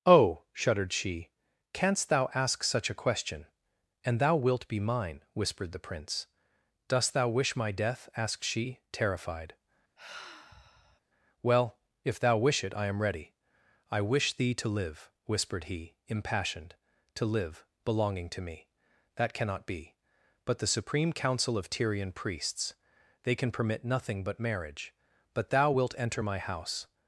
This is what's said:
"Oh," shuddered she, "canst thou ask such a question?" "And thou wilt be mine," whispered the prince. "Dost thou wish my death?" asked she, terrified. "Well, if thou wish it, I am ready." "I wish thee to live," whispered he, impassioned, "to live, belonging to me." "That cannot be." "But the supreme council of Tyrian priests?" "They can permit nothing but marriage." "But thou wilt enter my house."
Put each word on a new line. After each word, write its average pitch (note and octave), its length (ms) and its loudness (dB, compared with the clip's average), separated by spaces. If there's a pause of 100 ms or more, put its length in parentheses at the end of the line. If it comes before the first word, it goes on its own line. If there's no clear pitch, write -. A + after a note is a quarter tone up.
"Oh," B2+ 460 10
shuddered G2+ 400 0
she, E2+ 380 -4 (440)
"canst G3 360 0
thou C3+ 240 4
ask - 300 0
such - 260 0
a - 80 -6
question?" D#2+ 480 -2 (580)
"And A#2+ 160 0
thou D3+ 160 4
wilt B2+ 320 0
be G#2+ 120 -2
mine," G2+ 440 -2 (100)
whispered F#2+ 400 -4
the F2+ 120 -12
prince. - 400 -8 (640)
"Dost B2+ 260 0
thou B2 160 2
wish B2+ 260 0
my A2 160 -2
death?" G#2+ 460 -2
asked - 260 -4
she, B2 360 -4 (120)
terrified. E2+ 640 -4 (1900)
"Well, A#2+ 360 4 (260)
if B2 160 -2
thou A#2+ 160 6
wish C3+ 260 4
it, G2 120 -6
I G#2 120 -2
am G2+ 160 0
ready." F#2+ 320 -4 (560)
"I G#2+ 100 0
wish B2 340 2
thee B2 200 0
to - 140 -4
live," F#2+ 420 -4 (140)
whispered G2+ 400 -2
he, E2 320 -10 (100)
impassioned, G2 720 -4 (380)
"to A#2+ 100 -2
live, G#2 400 -2 (180)
belonging G#2 460 0
to - 120 -10
me." E2+ 280 -12 (480)
"That A#2+ 160 0
cannot G2+ 340 -4
be." E2+ 300 -8 (480)
"But B2 140 -2
the G#2+ 80 -2
supreme D3+ 460 0
council B2+ 460 0
of F#2 100 -6
Tyrian G2+ 440 0
priests?" - 600 -6 (480)
"They B2 120 2
can B2 160 0
permit A2 320 -2
nothing A#2+ 400 -2
but G2 160 -4
marriage." F#2+ 560 -6 (400)
"But A2+ 160 -2
thou C#3+ 220 4
wilt C3 260 2
enter A#2 240 -2
my G#2 200 -2
house." - 480 -6 (200)